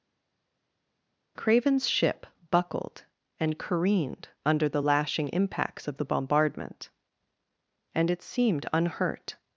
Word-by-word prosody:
Craven's 260 +4 +3
ship - - +1 0.2
buckled 175 -1 -1 0.3
and 155 -1 -1
careened 175 -4 -1 0.2
under 155 0 +3
the 145 0 -1
lashing 145 +1 +1
impacts 190 -1 -2
of 145 -2 -5
the 150 - -2
bombardment, 150 +3 -1 1.1
and 165 +1 +2
it 175 0 -3
seemed 220 - 0
unhurt! 165 +1 -1
160 Hz, 100 wpm, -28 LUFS, 150-185 Hz, 1.1 s, Craven's